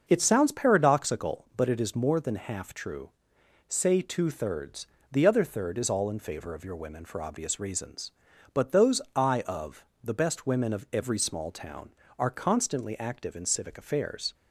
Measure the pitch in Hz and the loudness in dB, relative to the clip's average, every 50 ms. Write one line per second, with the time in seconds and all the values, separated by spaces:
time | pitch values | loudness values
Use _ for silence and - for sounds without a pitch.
0 | _ _ 170 165 - - 214 254 302 285 - - - 262 220 175 147 143 139 147 | _ _ 2 4 6 4 6 6 6 4 2 2 4 6 6 8 8 6 6 4
1 | - - 123 107 - 82 - - _ _ _ - 123 123 123 117 117 104 - 120 | 2 -2 -4 -2 -2 -4 -4 -6 _ _ _ 0 0 2 2 0 -2 -2 -2 0
2 | 120 139 160 165 147 131 110 98 - - 113 98 95 - - - - 98 76 69 | 0 2 0 0 0 -2 -6 -4 -6 -8 -8 -8 -10 -12 -12 -10 -8 -8 -8 -8
3 | 67 - _ _ _ _ _ _ _ _ _ _ _ _ - - - 185 185 185 | -10 -14 _ _ _ _ _ _ _ _ _ _ _ _ -6 0 2 4 4 2
4 | - - - - 170 160 139 - 120 104 87 76 71 71 - - - _ _ _ | 2 -2 -2 0 0 0 0 -2 -4 -4 -2 -4 -6 -10 -12 -16 -16 _ _ _
5 | _ _ - 139 151 196 220 247 175 - - 110 95 87 87 117 120 - 101 95 | _ _ 2 6 6 6 6 6 0 0 -4 -4 -4 -2 -2 -2 0 0 0 0
6 | 101 104 104 107 - - 78 73 - 85 78 73 73 95 90 80 80 78 78 80 | 0 -2 -4 -6 -6 -8 -8 -8 -8 -10 -10 -10 -8 -10 -10 -8 -10 -10 -10 -12
7 | 85 - - 90 78 76 73 82 80 78 - - 104 98 92 - - 71 73 - | -16 -10 -8 -8 -8 -8 -8 -10 -6 -6 -6 -6 -6 -6 -6 -6 -8 -8 -12 -14
8 | - - _ _ _ _ _ - - - _ 139 127 - - 190 226 262 254 - | -14 -14 _ _ _ _ _ -20 -20 -2 _ 0 0 4 6 6 6 6 4 0
9 | - - _ 135 131 135 127 120 - - 92 80 78 76 - - _ _ _ _ | -6 -4 _ 2 2 2 2 0 -2 -4 -6 -6 -8 -10 -12 -18 _ _ _ _
10 | - 113 110 107 160 165 - - - 135 127 127 123 113 110 98 - _ - 107 | -8 -6 -2 -2 -2 -2 -2 -4 -2 -2 0 0 0 0 -2 -4 -6 _ -4 -4
11 | 101 127 113 101 - - - 82 78 82 - - - 80 71 69 - - _ _ | -2 -2 -2 -2 -2 -4 -4 -6 -8 -8 -8 -10 -14 -12 -12 -14 -14 -16 _ _
12 | _ _ - - 127 127 - - - 175 208 240 - - - 127 110 107 110 - | _ _ -4 -2 -2 -2 -2 -2 0 2 2 2 0 -2 -4 -4 -4 -6 -8 -6
13 | 113 117 123 - - 87 - 87 87 - - - - 87 - - - - 147 147 | -6 -6 -6 -6 -8 -10 -8 -6 -2 -2 -2 -2 -4 -10 -12 -14 -6 -2 -2 -2
14 | 110 - - - - - - _ _ _ | -2 -4 -8 -8 -8 -10 -10 _ _ _